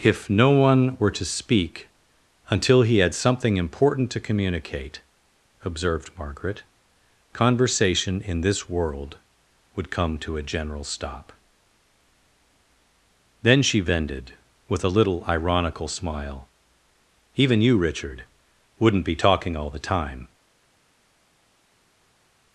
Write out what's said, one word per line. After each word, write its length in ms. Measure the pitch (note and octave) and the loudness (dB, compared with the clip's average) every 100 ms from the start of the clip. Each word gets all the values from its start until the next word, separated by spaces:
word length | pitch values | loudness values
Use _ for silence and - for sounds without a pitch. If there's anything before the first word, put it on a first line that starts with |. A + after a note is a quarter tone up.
"If 280 | A2+ F#2+ - | 2 2 0
no 180 | G2+ C3 | 4 6
one 480 | C#3 C3+ C3 B2+ B2+ | 6 6 4 2 2
were 140 | G#2 | 0
to 140 | - | 0
speak 640 | F2+ - - A2 E2+ - - _ _ _ _ _ - | -8 -8 0 0 0 -8 -20 _ _ _ _ _ -4
until 320 | G2+ - B2+ | -2 4 4
he 160 | A2+ A2 | 6 4
had 160 | F2+ | 2
something 440 | - B2+ B2+ A#2 F#2+ | 2 -2 0 0 0
important 520 | F2 - C#3 C3+ A#2+ | -2 0 0 2 -4
to 80 | A2 | -6
communicate," 840 | - G#2 F#2+ F2 - C#2+ C2+ - _ _ _ _ _ _ | -4 -2 -2 -4 -8 -12 -12 -16 _ _ _ _ _ _
observed 460 | F#2 D#2+ F2 E2 - - | -10 -4 -4 -4 -8 -14
Margaret, 460 | D2+ C#2+ F#2 G#2 _ _ _ _ _ _ _ | -14 -10 -10 -10 _ _ _ _ _ _ _
"conversation 840 | - A#2 A#2+ B2 - G2 F2 - F#2 | 0 2 4 0 2 0 0 -2 -4
in 200 | G2 E2+ | -4 -2
this 260 | F2+ G2+ - | 0 -2 -4
world 520 | F2 E2 C#2 C#2+ - _ _ _ _ _ | -4 -2 -4 -12 -16 _ _ _ _ _
would 160 | - F#2 | -10 -6
come 260 | - E2 D#2 | -4 -2 -4
to 200 | - D#2 | -8 -8
a 60 | |
general 400 | D2 E2+ D2+ D2 | -6 -6 -6 -10
stop." 500 | D2 - C#2+ C#2 - _ _ _ _ _ _ _ _ _ _ _ _ _ _ _ _ _ _ _ _ _ | -10 -10 -10 -12 -18 _ _ _ _ _ _ _ _ _ _ _ _ _ _ _ _ _ _ _ _ _
Then 180 | A2+ C3+ | 4 6
she 180 | B2+ A2 | 4 0
vended, 560 | F2 E2+ D2 C2+ C2 - _ _ _ | 0 -2 -2 -8 -14 -20 _ _ _
with 160 | F#2 | -2
a 120 | F#2+ | 0
little 280 | F#2+ G2 E2+ E2+ | 2 2 0 -2
ironical 600 | E2 E2+ F2 E2+ - D#2 | -2 0 0 0 -6 -10
smile, 600 | - E2+ D2+ C#2+ C#2 - _ _ _ _ _ _ _ _ | -8 -8 -8 -8 -12 -18 _ _ _ _ _ _ _ _
"Even 260 | - C3+ A2+ | 0 2 4
you, 160 | A#2 A2+ | 4 4
Richard, 460 | E2 D2+ C#2+ B1+ - _ _ _ _ _ | 2 -4 -12 -14 -20 _ _ _ _ _
wouldn't 260 | A2 G2 | 2 2
be 100 | E2 | -2
talking 400 | E2 G2+ F2+ F2+ | 2 2 2 -2
all 140 | D#2 D2+ | -6 -8
the 80 | D#2 | -8
time." 520 | - F#2 C#2+ C2 C2 _ _ _ _ _ _ _ _ _ _ _ _ _ _ _ _ _ _ _ _ _ _ | -4 -4 -4 -10 -16 _ _ _ _ _ _ _ _ _ _ _ _ _ _ _ _ _ _ _ _ _ _